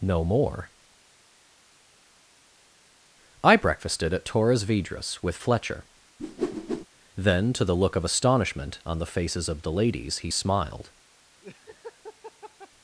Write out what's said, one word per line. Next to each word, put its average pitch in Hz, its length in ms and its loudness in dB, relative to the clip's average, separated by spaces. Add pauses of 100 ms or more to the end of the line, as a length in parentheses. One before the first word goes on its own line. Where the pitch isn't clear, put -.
No 87 240 2
more. 113 460 0 (2750)
I 190 120 10
breakfasted 82 580 0
at 90 120 -2
Torres 113 380 4
Vedras - 580 -2
with 87 140 0
Fletcher." - 500 -2 (1300)
Then 95 360 2
to - 120 0
the 87 120 2
look 92 180 2
of 85 100 0
astonishment 92 800 0
on 82 140 -4
the 82 80 -2
faces 85 420 -2
of 76 140 -6
the 80 80 -4
ladies 82 480 -2
he 82 140 -6
smiled. - 640 -2 (1900)